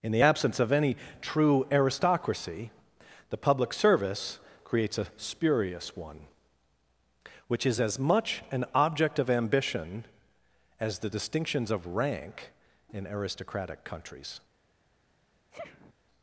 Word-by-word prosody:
In 110 Hz, -, -3 dB
the 110 Hz, +2 st, +5 dB
absence 145 Hz, -5 st, +5 dB
of 125 Hz, +1 st, +2 dB
any 145 Hz, -3 st, +3 dB, 0.3 s
true 145 Hz, -3 st, +3 dB
aristocracy, 140 Hz, -, +1 dB, 0.6 s
the -, -, -5 dB
public 140 Hz, -4 st, +2 dB
service 105 Hz, -, +2 dB, 0.2 s
creates 115 Hz, -1 st, -1 dB
a 105 Hz, -, -2 dB
spurious 105 Hz, -, -1 dB
one, 80 Hz, -3 st, -13 dB, 1.3 s
which 120 Hz, +2 st, -1 dB
is 125 Hz, -2 st, +2 dB
as 115 Hz, +2 st, 0 dB
much 175 Hz, +11 st, +2 dB
an 125 Hz, -2 st, -2 dB
object 150 Hz, 0 st, +3 dB
of 130 Hz, -2 st, 0 dB
ambition 115 Hz, -5 st, 0 dB, 0.7 s
as 110 Hz, -4 st, -3 dB
the 110 Hz, -, -5 dB
distinctions 140 Hz, +3 st, -3 dB
of 95 Hz, -5 st, -2 dB
rank 85 Hz, -, -4 dB, 0.4 s
in 95 Hz, -2 st, -9 dB
aristocratic 100 Hz, -2 st, -7 dB
countries. -, -, -12 dB
120 Hz, 110 wpm, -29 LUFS, 105-145 Hz, 1.3 s, the